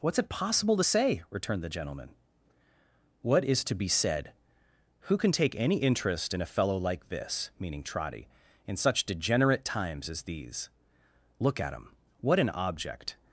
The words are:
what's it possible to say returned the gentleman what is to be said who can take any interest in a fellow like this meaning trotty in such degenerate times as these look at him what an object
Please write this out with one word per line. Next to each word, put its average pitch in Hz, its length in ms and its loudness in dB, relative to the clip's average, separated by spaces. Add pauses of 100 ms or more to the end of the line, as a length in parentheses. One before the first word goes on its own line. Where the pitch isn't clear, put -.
what's 165 180 2
it 208 100 -2
possible 214 480 2
to 185 60 4
say 208 480 2
returned 98 340 -2
the 82 60 -4
gentleman 71 420 -8 (1080)
what 139 240 4
is 127 200 2
to 117 100 -2
be 92 140 -2
said 78 440 0 (680)
who 196 160 2
can 190 160 4
take 147 220 2
any 147 220 2
interest 107 560 0
in 90 80 -2
a 90 60 0
fellow 98 300 2
like 90 320 -2
this - 500 -6
meaning 73 240 -6
trotty 71 460 -6 (380)
in 95 100 -4
such - 280 0
degenerate 120 600 2
times 80 440 -4
as 80 140 -8
these 71 480 -10 (680)
look 135 220 0
at 69 140 -2
him 58 200 -18 (260)
what 156 180 4
an 135 100 4
object - 680 -4 (160)